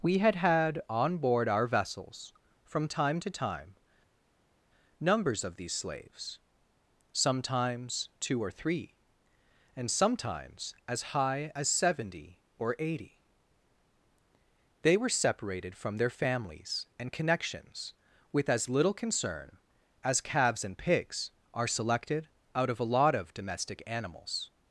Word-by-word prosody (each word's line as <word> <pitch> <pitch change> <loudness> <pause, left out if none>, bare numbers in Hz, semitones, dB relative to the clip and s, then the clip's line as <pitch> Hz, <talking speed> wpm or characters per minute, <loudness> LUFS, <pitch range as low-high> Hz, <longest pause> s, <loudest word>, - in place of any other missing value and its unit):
We 175 +4 +4
had 215 +1 +6
had 165 -3 +4
on 150 +11 +2
board 120 -6 +3
our 110 +3 +3
vessels, - - -2 0.3
from 155 0 -1
time 150 0 +1
to 190 - -5
time, 100 - -5 1.3
numbers 180 - +3
of 90 -4 -7
these 85 -3 -7
slaves, - - -6 0.7
sometimes 125 -2 +1
two 125 -5 0
or - - -3
three, 160 0 -3 0.8
and 120 -3 -3
sometimes 210 - 0
as 150 - -3
high 135 +3 +1
as 140 -1 +2
seventy 105 - +1 0.2
or 120 +1 0
eighty. 160 -1 -5 1.6
They 160 +4 +8
were 255 +4 0
separated 95 - 0
from 105 0 -5
their 120 +1 +3
families 120 -11 -2
and 125 +1 -7
connections 165 +1 -1 0.4
with 145 0 +1
as 120 0 +3
little 150 +10 +4
concern 225 0 -2 0.4
as - - +4
calves 120 -3 +3
and 95 -2 -8
pigs - - 0 0.2
are 120 0 0
selected 120 +7 0 0.3
out 130 0 +3
of 125 0 -4
a 120 -1 0
lot 140 +5 +6
of 80 -7 -4
domestic - - -6
animals. 115 -7 -5
130 Hz, 125 wpm, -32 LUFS, 115-160 Hz, 1.6 s, They